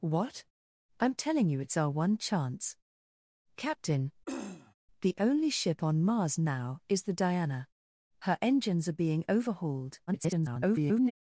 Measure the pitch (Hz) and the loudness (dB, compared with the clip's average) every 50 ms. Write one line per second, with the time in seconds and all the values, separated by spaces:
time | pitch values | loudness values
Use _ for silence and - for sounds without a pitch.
0 | - 160 156 165 214 277 - - - _ _ _ _ _ _ _ _ _ _ _ | 0 0 0 0 0 -2 -6 -16 -20 _ _ _ _ _ _ _ _ _ _ _
1 | 277 254 254 - - 294 320 302 214 165 143 135 135 - - 170 151 147 143 151 | 0 0 0 -2 -2 0 2 2 2 2 0 -2 -4 -2 -2 0 0 0 0 0
2 | 165 190 214 214 - - 214 175 135 127 127 - - - - _ _ _ _ _ | 0 0 0 0 -2 -2 -2 -2 -2 -2 -4 -6 -8 -10 -12 _ _ _ _ _
3 | _ _ _ _ _ _ _ _ _ _ _ - - 302 302 _ - 175 147 135 | _ _ _ _ _ _ _ _ _ _ _ -6 -4 -4 -4 _ -2 -2 0 0
4 | 135 139 _ - - - 269 262 208 202 185 160 - - _ _ _ _ - _ | 0 -4 _ -10 -12 -10 -8 -8 -8 -10 -12 -14 -18 -20 _ _ _ _ -14 _
5 | - 185 180 - 196 240 285 302 311 302 - - - 180 156 - 165 156 151 156 | -2 -2 0 2 0 2 2 2 2 0 0 0 0 0 0 0 0 0 2 4
6 | 170 202 233 233 185 151 - - 165 156 135 127 123 123 131 156 _ - 202 185 | 2 2 2 2 0 0 0 0 0 0 0 -2 -4 -6 -8 -10 _ -2 -2 -2
7 | - - 180 - 190 180 180 180 170 147 135 131 135 _ _ _ _ _ _ _ | 0 -4 -2 0 2 2 2 2 0 0 -2 -4 -6 _ _ _ _ _ _ _
8 | _ _ _ _ - 196 175 - - 240 269 277 - 220 180 170 160 175 156 151 | _ _ _ _ 0 0 0 2 4 4 4 4 2 2 0 0 0 -2 -2 0
9 | 170 160 156 160 - - 196 226 240 247 196 - 175 156 139 135 131 135 - - | 0 2 2 0 0 0 0 0 0 -2 -4 -4 -4 -4 -4 -4 -6 -8 -12 -12
10 | _ - 196 - - 160 185 165 160 139 120 120 123 185 220 156 151 147 202 233 | _ -4 -4 -2 -2 0 0 0 0 0 -2 0 0 2 2 2 2 2 4 4
11 | 262 240 _ _ | 2 2 _ _